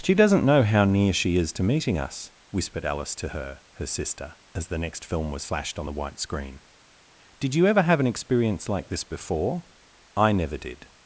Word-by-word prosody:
"She 190 - +4
doesn't 205 -6 +7
know 140 0 +7
how 105 -1 +5
near 100 0 +4
she 90 0 +2
is 85 -2 0
to - - -3
meeting 125 - +1
us!" 70 - -8 0.2
whispered - - -4
Alice 75 0 -3
to - - -6
her 70 0 -9
her - - -8
sister, - - -4 0.2
as 85 - -5
the 80 - -5
next 80 -2 -6
film 80 -2 -4
was 70 0 -7
flashed - - -4
on 75 - -7
the 75 0 -8
white 75 -1 -7
screen. 70 -2 -6 0.8
"Did 135 0 -2
you 175 +3 +6
ever 205 -1 +6
have 170 -3 +5
an 135 - +3
experience 115 - 0
like - - -4
this - - -3
before?" 170 - -4 0.5
"I 105 +1 +5
never 85 -7 -1
did!" - - -13
100 Hz, 205 wpm, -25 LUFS, -, 0.8 s, doesn't